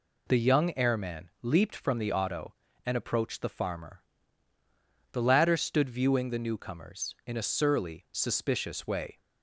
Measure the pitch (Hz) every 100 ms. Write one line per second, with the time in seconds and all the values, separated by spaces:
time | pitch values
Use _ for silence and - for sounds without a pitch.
0 | _ _ _ 123 117 135 175 - 123 113
1 | 92 82 87 _ 117 160 214 - - 120
2 | 104 95 92 82 - _ _ _ - 123
3 | - 117 113 - 117 - 95 85 82 107
4 | _ _ _ _ _ _ _ _ _ _
5 | _ 123 120 135 170 165 - 151 139 120
6 | 131 131 127 120 117 113 - 87 85 -
7 | - - - 117 - - 147 143 85 80
8 | _ - 123 - - 123 - 80 - 95
9 | 76 - _ _